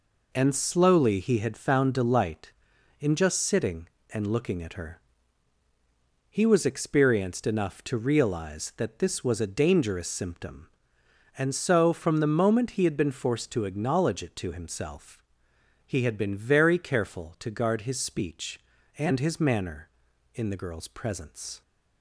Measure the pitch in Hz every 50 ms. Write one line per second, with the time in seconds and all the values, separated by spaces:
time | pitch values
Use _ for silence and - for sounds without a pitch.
0 | _ _ _ _ _ _ _ 131 131 139 135 - - - - 175 180 185 185 170
1 | 139 113 101 95 - - 127 107 104 117 110 - - - 135 131 135 135 123 135
2 | 123 120 127 120 101 85 80 _ - - _ _ _ _ _ _ _ _ _ _
3 | 147 147 156 147 185 185 - - - - 208 185 139 101 85 80 80 _ _ _
4 | _ _ - 110 104 101 110 120 113 - 101 87 82 82 - - 82 78 82 _
5 | _ _ _ _ _ _ _ _ _ _ _ _ _ _ _ _ _ _ _ _
6 | _ _ _ _ _ _ _ - 214 226 220 175 - 131 - - - - - 147
7 | 139 127 117 104 95 90 87 - - 123 107 110 101 90 - - _ - 131 113
8 | 110 135 151 151 131 104 90 85 80 76 76 78 - - _ - 117 113 _ _
9 | 190 185 - - - 127 117 98 113 98 98 - 143 170 190 180 127 107 95 87
10 | 82 - - - 104 90 85 _ - 95 95 - 82 _ _ _ _ _ _ _
11 | _ _ _ _ _ _ _ - 135 135 135 - - - 180 170 165 170 165 -
12 | - 170 156 156 156 151 151 160 185 202 220 240 247 - - - 185 165 147 139
13 | 156 147 131 - - 127 120 113 - - - 120 107 98 92 101 110 127 151 185
14 | 180 131 98 - 87 80 _ - - 92 80 87 85 80 - - 92 76 73 71
15 | - - - _ _ _ _ _ _ _ _ _ _ _ _ _ _ _ - 135
16 | 120 123 110 101 110 98 101 98 110 120 143 147 160 165 175 175 - - 139 117
17 | 95 - - 92 82 82 - _ - 120 104 - 120 113 113 107 98 127 131 -
18 | - - _ - 104 82 - - - - - - _ _ _ _ _ _ _ -
19 | 147 175 139 123 135 165 160 - 160 143 120 104 95 85 78 73 - _ _ _
20 | _ _ _ _ _ _ _ - 117 104 98 90 98 87 82 80 - - _ -
21 | - 117 98 - 78 76 _ - - - - - _ _ _ _ _ _ _ _